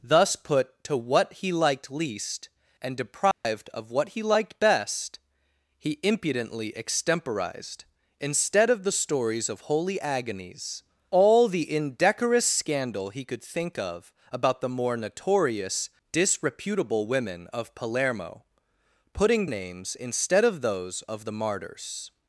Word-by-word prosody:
Thus 155 +9 +6
put 135 -4 -1
to - - 0
what 125 +10 +2
he 185 -2 -3
liked 145 -5 +1
least, 145 -9 -5 0.3
and 130 0 -6
deprived 115 - -1
of 115 0 -11
what 145 +9 0
he 220 +3 -6
liked 215 0 +1
best, 210 - +2 0.6
he 150 - -4
impudently 125 - -1
extemporized, 165 +8 -2 0.3
instead 195 +11 +4
of 230 -6 +1
the 200 - 0
stories 115 - 0
of - - -8
holy 170 +6 -1
agonies, 115 -10 -5 0.3
all 215 +6 +8
the 180 -7 -2
indecorous 195 - +3
scandal 130 - +1
he 135 +5 -10
could 125 -1 -8
think 170 +1 -5
of 85 +1 -7 0.2
about 130 +1 +1
the 130 - -2
more 125 -1 -1
notorious 115 - 0 0.2
disreputable 165 - +1
women 110 -10 -3
of 115 -1 -7
Palermo, 125 0 -3 0.7
putting 210 -1 +3
names 95 - -6
instead 175 - +3
of 190 - +2
those 90 -4 -3
of 110 0 -10
the 110 - -7
martyrs. 105 -3 -6
135 Hz, 130 wpm, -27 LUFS, 115-185 Hz, 0.7 s, all